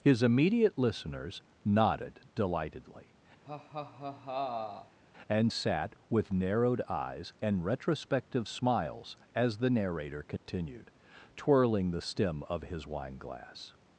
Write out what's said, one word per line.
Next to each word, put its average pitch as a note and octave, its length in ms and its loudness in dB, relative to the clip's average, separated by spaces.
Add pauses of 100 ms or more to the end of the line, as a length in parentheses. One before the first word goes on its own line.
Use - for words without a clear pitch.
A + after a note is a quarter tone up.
His B2+ 220 6
immediate E3+ 560 4
listeners C3 640 -4 (200)
nodded G#2 580 2 (120)
delightedly, D#2+ 840 -6 (2000)
and A2 200 4
sat F#2 460 0 (160)
with A2 220 2
narrowed A2 560 2
eyes C#2 500 -6
and G2+ 260 0
retrospective B2+ 840 -2
smiles A2+ 680 -4 (180)
as A#2 220 0
the B2+ 140 0
narrator D#2+ 520 -2
continued, E2+ 680 -8 (440)
twirling A2+ 560 4
the E2+ 100 -2
stem D#2+ 440 -2
of E2 200 -6
his D2+ 220 -8
wine C#2 320 -8
glass. - 560 -14 (240)